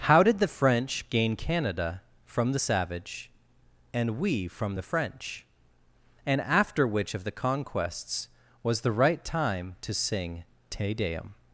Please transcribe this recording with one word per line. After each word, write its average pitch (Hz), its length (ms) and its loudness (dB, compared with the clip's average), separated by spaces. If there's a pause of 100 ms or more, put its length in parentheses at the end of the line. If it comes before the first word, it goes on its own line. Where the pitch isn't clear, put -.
How 160 180 8
did 208 160 4
the 202 80 4
French 131 640 2
gain 113 240 2
Canada 92 640 -2 (240)
from 123 280 0
the 139 60 -2
savage, 87 760 -4 (600)
and 117 280 0
we 131 260 0
from 98 300 -4
the 95 80 -4
French, - 640 -6 (800)
and 139 140 2
after 151 440 2
which 104 300 0
of 92 80 -6
the 101 80 -4
conquests - 960 -4 (380)
was 117 160 0
the 123 100 2
right 135 320 2
time 95 600 -4
to 107 120 -6
sing 85 480 -4 (260)
Te 104 260 -2
Deum? 90 400 -4 (180)